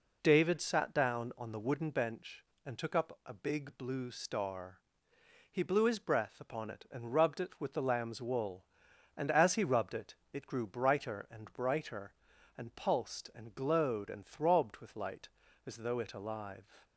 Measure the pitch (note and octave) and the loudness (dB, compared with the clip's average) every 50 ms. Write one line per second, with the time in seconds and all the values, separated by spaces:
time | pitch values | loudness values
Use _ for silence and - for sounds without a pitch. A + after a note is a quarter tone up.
0 | _ _ _ _ - E3 D3 D3+ D#3+ E3 F3 D3 - - - D#3 - - - D3+ | _ _ _ _ 6 8 8 8 8 4 0 -2 -2 0 0 0 0 2 2 2
1 | C3+ B2 A#2+ A#2+ A#2 A#2 - - A#2+ A2+ G#2+ A2 G#2 B2+ D3 C#3+ D#3+ D#3 C#3+ - | 2 2 2 -2 -4 -6 -8 -10 -10 -8 -8 -4 0 0 0 0 0 -2 2 0
2 | A#2+ A2+ A2+ - - - - - _ _ _ _ _ C#3+ A#2+ - - D#3 - E3+ | 0 0 -2 -8 -12 -16 -18 -18 _ _ _ _ _ -10 -8 -6 -6 0 0 0
3 | D#3+ - - _ _ - A#2+ F#2+ - C#3+ D3 D3+ C#3 - - - C3+ B2 C3+ C3 | 0 0 -10 _ _ -16 -16 -6 -4 -2 -2 -2 -4 -8 -12 -8 -6 -4 -4 -4
4 | B2+ B2 A#2 - - - C3 A2 G2+ G2 F#2+ F#2 F2+ F#2 F#2 _ _ _ _ _ | -4 -6 -8 -10 -10 -4 -2 -2 -2 -2 -4 -6 -10 -12 -14 _ _ _ _ _
5 | _ _ _ _ _ _ - - - _ _ F#3 F3+ C#3 F#3 G#3 A3 A#3 A#3 G3+ | _ _ _ _ _ _ -20 -20 -20 _ _ -4 -2 2 2 4 4 4 2 0
6 | _ - D3+ A#2+ G#2+ G2+ - - - - - A2+ A2 G#2+ G#2+ - - _ - B2+ | _ 2 2 2 2 -2 -8 -18 -14 -8 -6 -6 -6 -6 -8 -12 -14 _ -10 -10
7 | A#2 A2+ B2 D3+ E3 D#3+ C3+ - F3+ - - _ D#3 C3+ - D#3 C3+ C3 A#2+ A#2+ | -8 0 4 4 4 4 2 -4 -6 -6 -6 _ -8 -4 -2 -2 0 0 0 0
8 | A#2 A2+ A2+ - A#2+ A#2 B2+ A#2+ G#2+ G2 F2+ F#2+ _ _ _ _ _ _ - _ | 0 -4 -6 -6 -4 -2 -2 -2 -2 -4 -6 -10 _ _ _ _ _ _ -20 _
9 | _ _ _ - C#3 C#3+ D3+ D3+ E3+ F#3 - A3+ G3+ C3+ C3 A#2 A2+ - - A2+ | _ _ _ -6 -2 4 6 8 8 8 6 2 2 4 4 4 4 2 -4 -8
10 | G#2+ - - _ _ _ - C#3+ - - C#3 B2+ A2+ F#2+ - A#2+ B2+ C3 C#3+ C#3+ | -8 -10 -20 _ _ _ -10 -10 -8 -4 -2 -2 -2 -4 -4 2 4 4 4 4
11 | - B2+ G#2+ G2+ - _ A#2 A2 G#2+ - _ - B2 B2+ C#3 D#3+ D3 - B2 G#2 | 0 -4 -6 -6 -8 _ -14 -14 -14 -14 _ -2 0 0 0 0 -2 -6 -10 -10
12 | G2 G2 _ _ _ _ _ _ - _ _ - B2 A2+ _ - - G3+ E3+ B2+ | -10 -12 _ _ _ _ _ _ -20 _ _ -12 -12 -12 _ -4 0 2 2 2
13 | - - - - - - - A2+ A2 A2+ G2+ - C3+ C#3 D#3+ E3 D#3 C3+ A#2 G#2 | 0 -6 -12 -14 -14 -16 -16 -16 -16 -14 -8 -4 0 2 2 2 2 2 0 -2
14 | G2+ F#2+ G2 G#2 F#2+ - - - D3 E3 F3+ E3+ C3 G#2+ - - A#2 - - G#2+ | -4 -6 -10 -12 -12 -16 -8 0 4 4 6 4 4 2 -6 -16 -18 -12 -6 -6
15 | G2 F#2+ - - - - _ _ _ _ _ _ _ - - A#2+ A2 A#2 B2 A#2+ | -4 -4 -6 -8 -16 -20 _ _ _ _ _ _ _ -12 -12 -6 -4 -2 -2 -2
16 | A2 - - G#2 G2 A2 A2 A2 G#2 G2+ F#2+ G2+ G2+ _ - - - _ _ | -2 -6 -8 -8 -8 -6 -6 -6 -8 -10 -12 -14 -18 _ -20 -20 -20 _ _